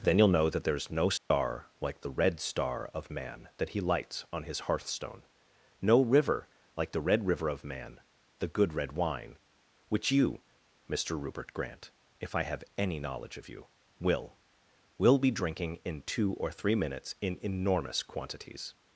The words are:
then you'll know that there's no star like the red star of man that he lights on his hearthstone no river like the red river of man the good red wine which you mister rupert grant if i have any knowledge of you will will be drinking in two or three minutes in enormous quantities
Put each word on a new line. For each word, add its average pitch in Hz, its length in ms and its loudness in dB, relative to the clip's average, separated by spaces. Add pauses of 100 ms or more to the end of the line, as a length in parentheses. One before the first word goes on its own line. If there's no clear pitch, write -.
then 85 140 6
you'll 104 120 8
know 80 200 4
that - 140 -2
there's 76 260 -2
no 80 200 2
star 64 580 0 (120)
like 71 220 -6
the 71 80 -8
red 82 300 0
star - 520 -4
of - 200 -8
man 69 460 -10
that - 120 -2
he 101 120 -4
lights 87 520 -2
on 82 100 -4
his 76 180 -6
hearthstone - 600 -4 (580)
no 113 220 6
river 113 460 2 (280)
like 80 160 -2
the 82 100 -2
red 98 260 2
river 80 220 0
of 71 140 -6
man 64 360 -12 (400)
the 90 80 -2
good 90 260 2
red 71 200 -4
wine 67 420 -4 (540)
which - 200 0
you 127 300 2 (500)
mister - 260 -2
rupert 71 380 -8
grant - 380 -8 (280)
if - 140 -8
i 87 80 2
have 76 220 -4 (160)
any 92 180 0
knowledge 67 400 -6
of - 100 -14
you - 200 -16 (320)
will 80 380 0 (600)
will 127 220 8
be 131 100 4
drinking 82 560 -2
in 78 220 -4
two 101 260 0
or - 160 -2
three 104 260 0
minutes 73 460 -4
in 92 180 -2
enormous 92 640 0
quantities - 720 -12 (220)